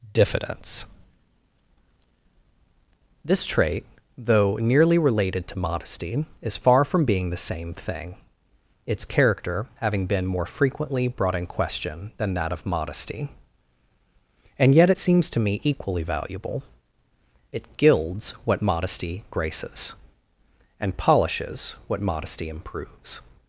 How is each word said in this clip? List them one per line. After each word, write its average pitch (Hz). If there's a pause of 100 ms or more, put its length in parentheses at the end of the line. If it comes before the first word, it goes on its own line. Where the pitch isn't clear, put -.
(120)
DIFFIDENCE. - (2500)
This 170
trait, 85 (320)
though 107
nearly 143
related 104
to -
modesty, 90 (160)
is -
far 131
from 165
being 92
the 87
same 85
thing, 87 (680)
its -
character 107 (140)
having 101
been 95
more 90
frequently 131
brought 95
in 90
question 87
than 101
that 82
of 85
modesty. 87 (1300)
And 135
yet 170
it 185
seems 180
to -
me 104
equally 95
valuable. 82 (880)
It -
gilds 98
what 101
modesty 90
graces; - (840)
and 101
polishes - (100)
what 101
modesty 82
improves. - (280)